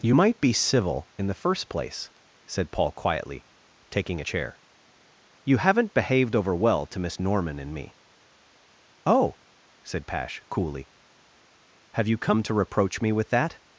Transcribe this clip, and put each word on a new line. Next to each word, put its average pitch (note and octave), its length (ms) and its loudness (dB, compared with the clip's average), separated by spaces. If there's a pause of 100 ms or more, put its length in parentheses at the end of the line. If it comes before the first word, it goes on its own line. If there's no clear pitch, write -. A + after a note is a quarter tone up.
"You A#2 120 4
might G3 260 4
be B2 140 2
civil F2 640 0
in G2 100 -2
the G2 60 -2
first - 340 -4
place," - 420 -8 (360)
said - 260 -4
Paul D2+ 200 0
quietly, C#2+ 540 -4 (440)
taking F2+ 320 -2
a C#2+ 40 -8
chair. C#2 360 -6 (840)
"You C3+ 140 4
haven't G3+ 380 2
behaved B2+ 400 2
over F#2+ 200 2
well F2 320 2
to - 120 -8
Miss F2 200 -4
Norman F#2 400 0
and C#2+ 140 -10
me." D2 220 -10 (1120)
"Oh," A#3 300 2 (480)
said E2 200 -6
Pash, - 440 -8
coolly, D2 400 -4 (1040)
"have G#2+ 160 0
you A2+ 100 2
come A2+ 240 2
to A#2 100 -4
reproach G2+ 480 0
me A2 120 2
with G#2+ 180 0
that?" C3 280 0 (200)